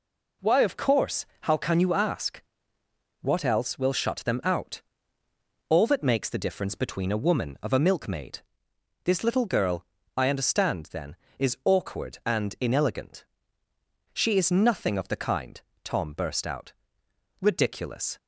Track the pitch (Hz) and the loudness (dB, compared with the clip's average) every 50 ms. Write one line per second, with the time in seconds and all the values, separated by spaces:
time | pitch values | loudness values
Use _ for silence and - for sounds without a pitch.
0 | _ _ _ _ _ _ _ _ 185 208 240 277 240 185 - - - - 277 277 | _ _ _ _ _ _ _ _ 2 4 4 4 4 2 0 -2 2 4 4 4
1 | 127 - - - - _ _ _ - - 156 156 - - 170 170 180 180 170 180 | 2 0 -2 -8 -8 _ _ _ 0 0 0 2 2 2 4 4 4 4 2 0
2 | 214 190 101 - - - - - _ _ _ _ _ _ _ _ _ _ _ _ | 0 -2 -2 -4 -6 -8 -8 -10 _ _ _ _ _ _ _ _ _ _ _ _
3 | _ _ _ _ - 127 156 180 - 131 113 110 127 - - - 131 135 131 - | _ _ _ _ -2 -2 -2 0 2 0 0 0 0 -4 -4 -2 -2 0 0 0
4 | - 110 - - - 120 117 127 - 185 185 120 - _ - - _ _ _ _ | -2 -2 -4 -2 -4 -4 -4 -2 -2 -2 -2 -2 -4 _ -14 -16 _ _ _ _
5 | _ _ _ _ _ _ _ _ _ _ _ _ _ _ 160 170 208 226 285 - | _ _ _ _ _ _ _ _ _ _ _ _ _ _ 4 4 4 4 2 2
6 | 151 135 120 107 - - - 104 - 90 - - 101 98 - _ 131 - - 101 | 4 2 2 2 0 -4 -6 -4 -4 -4 -4 -4 -4 -4 -2 _ -4 -4 -2 -4
7 | 92 92 104 107 120 170 170 127 82 73 67 - - 107 127 131 151 185 196 - | 0 0 0 0 2 2 0 0 0 -4 -8 -8 -2 0 2 4 4 4 2 0
8 | - - 90 76 67 - - - _ _ _ _ _ _ _ _ _ _ _ _ | -2 -6 -6 -6 -6 -10 -14 -18 _ _ _ _ _ _ _ _ _ _ _ _
9 | _ - 185 - - 226 - 262 240 185 - 110 98 92 90 85 _ _ _ _ | _ 0 0 2 0 0 0 0 -2 2 2 2 2 2 0 -2 _ _ _ _
10 | _ _ _ - 131 135 143 135 131 - - - 196 170 110 85 78 - - 82 | _ _ _ 0 0 0 0 0 -2 -2 0 2 2 2 0 -4 -6 -8 -8 -8
11 | 71 71 80 _ _ _ _ - 135 127 - _ _ 190 190 185 185 - - - | -8 -8 -14 _ _ _ _ -2 -2 -2 -2 _ _ 2 2 4 2 -2 -8 -6
12 | 69 64 64 - _ 117 117 110 104 101 - _ 127 117 123 143 151 123 - - | -8 -8 -10 -8 _ -2 0 0 0 -2 -4 _ -2 0 2 2 2 0 -2 -4
13 | 57 - - - _ _ _ _ _ _ _ _ _ _ _ _ _ _ _ _ | -12 -12 -18 -20 _ _ _ _ _ _ _ _ _ _ _ _ _ _ _ _
14 | _ _ _ - - 226 214 196 180 - 180 185 214 240 208 - - - 101 98 | _ _ _ -2 0 2 2 2 2 4 4 4 4 4 2 0 -4 -2 -2 -2
15 | - - 110 - - - 104 78 65 58 - - _ _ _ _ _ - - 104 | -2 -4 -6 -6 -2 -2 -2 -2 -2 -8 -16 -20 _ _ _ _ _ -4 -2 -2
16 | 85 76 73 - 90 78 78 - - 82 69 60 - - _ _ _ _ _ _ | -2 -4 -4 -4 -4 -4 -4 -6 -6 -6 -8 -8 -10 -16 _ _ _ _ _ _
17 | _ _ _ _ _ _ _ _ 185 208 - - 131 - - - 87 71 53 - | _ _ _ _ _ _ _ _ 0 0 2 2 0 0 0 -6 -8 -8 -8 -8
18 | - - - - _ | -8 -10 -10 -10 _